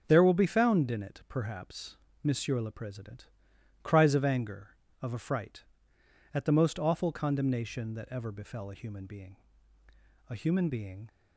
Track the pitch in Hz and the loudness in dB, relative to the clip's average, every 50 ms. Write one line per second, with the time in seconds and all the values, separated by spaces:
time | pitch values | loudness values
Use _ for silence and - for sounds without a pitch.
0 | _ - 156 165 185 185 180 175 202 165 - 220 240 240 220 175 143 120 120 107 | _ 6 8 8 8 8 6 4 2 4 4 4 4 6 4 4 2 2 -2 -4
1 | 101 104 - - - _ - 135 104 110 107 92 - _ - - - - - _ | -6 -8 -12 -16 -20 _ -6 -4 -4 -4 -6 -8 -12 _ -14 -16 -16 -16 -18 _
2 | _ _ _ _ - 147 139 - - - 135 120 113 110 - - 117 104 101 101 | _ _ _ _ -2 -2 -2 0 -2 -2 -2 -2 -2 -6 -8 -10 -12 -12 -12 -12
3 | 98 - 117 - - _ _ _ _ _ _ _ _ _ _ _ _ - - 156 | -16 -16 -18 -20 -20 _ _ _ _ _ _ _ _ _ _ _ _ 4 6 6
4 | 156 147 139 143 135 139 135 127 117 104 98 98 98 - _ _ _ _ _ _ | 6 6 4 4 2 2 0 0 -2 -6 -10 -14 -16 -20 _ _ _ _ _ _
5 | - 120 120 117 - - 139 117 101 - - - _ _ _ _ _ _ _ _ | -8 -6 -6 -8 -6 -4 -6 -6 -6 -10 -18 -20 _ _ _ _ _ _ _ _
6 | _ _ _ _ _ _ - 143 - - 147 156 165 156 - - 156 156 170 - | _ _ _ _ _ _ -8 -4 0 2 4 4 4 2 0 -2 0 -2 0 0
7 | 185 165 151 - - 147 143 139 135 135 127 117 117 - - 127 113 113 110 113 | -2 -4 -4 -2 -2 -2 0 0 0 0 -2 -2 -4 -6 -8 -8 -8 -6 -8 -10
8 | 110 - 127 127 113 113 101 101 101 - - 117 101 101 98 - - 113 104 101 | -10 -8 -8 -8 -8 -8 -10 -10 -12 -10 -10 -10 -10 -10 -12 -12 -12 -10 -10 -10
9 | 95 95 104 101 95 92 95 _ _ _ _ _ _ _ _ _ _ - _ _ | -12 -12 -12 -14 -14 -18 -20 _ _ _ _ _ _ _ _ _ _ -20 _ _
10 | _ _ _ _ _ _ 123 107 - 160 175 190 180 160 127 113 104 95 92 98 | _ _ _ _ _ _ -12 -4 -2 0 0 2 0 -2 -2 -4 -8 -10 -12 -14
11 | 110 113 _ _ _ _ _ | -16 -16 _ _ _ _ _